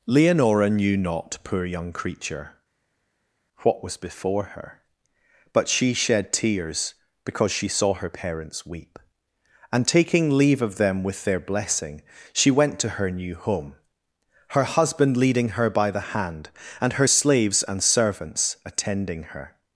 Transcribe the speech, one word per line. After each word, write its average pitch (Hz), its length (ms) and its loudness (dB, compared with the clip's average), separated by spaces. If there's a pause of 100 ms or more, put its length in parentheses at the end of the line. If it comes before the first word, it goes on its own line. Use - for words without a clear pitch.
Leonora 123 600 4
knew 101 300 2
not, 87 460 -4
poor 92 200 -4
young 87 300 -6
creature, 76 600 -8 (1080)
what - 200 2
was 98 140 -10
before 98 520 -6
her, - 340 -18 (720)
but 117 120 4
she 127 280 2
shed 107 400 0
tears 92 600 -4 (300)
because - 280 0
she 101 180 -2
saw 98 240 0
her 92 160 -6
parents 80 560 -8
weep, 82 340 -14 (720)
and 123 160 2
taking 165 480 4
leave 139 260 6
of 104 140 -2
them 95 260 2
with 95 220 -6
their 92 160 0
blessing, 87 640 -6 (320)
she - 160 4
went 139 280 2
to 113 120 -2
her 98 200 -2
new 90 240 -6
home, 82 420 -4 (720)
her 139 160 0
husband 143 520 2
leading 123 340 2
her 113 200 0
by 104 200 2
the 98 220 -6
hand, 85 380 -6 (320)
and 127 120 0
her 135 140 4
slaves 120 580 2
and 95 200 -6
servants 98 720 0 (100)
attending 90 580 -4
her. - 320 -14 (200)